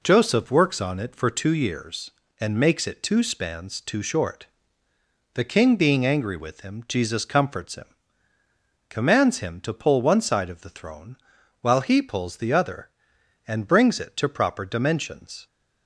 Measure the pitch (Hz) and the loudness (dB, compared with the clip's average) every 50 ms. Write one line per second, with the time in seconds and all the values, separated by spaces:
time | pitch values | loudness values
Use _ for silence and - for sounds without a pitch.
0 | _ - 180 226 220 - - 113 95 - 123 156 185 - - - 101 92 92 92 | _ 6 6 6 6 4 0 -2 -2 2 2 2 2 2 0 -6 -6 -6 -4 -6
1 | 107 127 - - - 120 - - - 156 160 160 135 98 80 67 67 82 - - | -8 -10 -6 -2 -2 -2 -2 0 -2 0 0 0 -2 -2 -4 -6 -12 -14 -14 -14
2 | - - _ _ _ _ _ _ 110 107 104 110 135 160 160 - - - - _ | -14 -14 _ _ _ _ _ _ -4 -2 0 2 2 2 2 0 -4 -8 -8 _
3 | - - 202 233 226 - - _ 92 82 82 82 87 101 - - _ - - 107 | -4 0 0 0 0 -2 -4 _ -6 -8 -8 -10 -12 -12 -14 -12 _ -8 -6 -6
4 | 98 - - 160 135 90 - _ - _ _ _ _ _ _ _ _ _ _ _ | -6 -2 -2 -2 -2 -2 -4 _ -20 _ _ _ _ _ _ _ _ _ _ _
5 | _ _ _ _ _ _ _ - 117 - - 202 240 262 240 185 160 147 143 135 | _ _ _ _ _ _ _ -6 -4 0 4 4 6 6 4 4 4 4 4 4
6 | 123 131 147 151 123 101 92 78 76 78 - - - 95 98 113 120 - - 127 | 2 2 0 0 -2 -4 -6 -6 -10 -12 -14 -14 -14 -12 -12 -12 -10 -4 -2 -2
7 | 120 107 117 107 - - - 143 143 139 - - 87 - - - - _ _ _ | 0 0 -2 -4 -4 0 2 2 2 2 -4 -10 -10 -10 -14 -16 -16 _ _ _
8 | _ _ _ _ _ _ _ _ _ _ _ _ _ _ _ _ _ _ - 110 | _ _ _ _ _ _ _ _ _ _ _ _ _ _ _ _ _ _ -6 -2
9 | 113 151 202 262 285 247 - - 101 87 85 92 - - 104 - - 151 143 127 | 2 2 4 4 4 2 2 -2 -8 -10 -10 -10 -10 -10 -10 0 2 2 2 4
10 | 117 147 190 226 - - 117 101 92 87 87 - - 82 _ - - 82 78 76 | 4 2 2 2 2 0 -2 -2 -2 -4 -10 -14 -16 -20 _ -14 -14 -14 -14 -14
11 | 82 107 127 _ _ _ _ _ _ _ _ _ - 120 123 131 131 - 254 277 | -16 -18 -20 _ _ _ _ _ _ _ _ _ 2 4 4 4 4 2 2 2
12 | 269 - - 95 90 90 - - 113 113 135 175 180 - 87 - - _ _ _ | 2 0 -6 -4 -4 -6 -8 -6 -2 0 2 2 0 0 -8 -14 -16 _ _ _
13 | _ _ _ _ _ _ _ _ _ - 110 113 104 - 170 208 254 247 - - | _ _ _ _ _ _ _ _ _ -6 -6 -6 0 2 4 6 6 4 2 0
14 | - - _ - - 139 - - 107 87 - - 98 98 - 117 123 147 165 151 | -8 -8 _ -4 -4 -4 0 0 0 0 0 -6 -8 -6 -4 -2 0 0 0 -2
15 | - - - - - - - - - _ _ _ _ _ _ _ _ | -4 -8 -12 -18 -16 -18 -18 -20 -20 _ _ _ _ _ _ _ _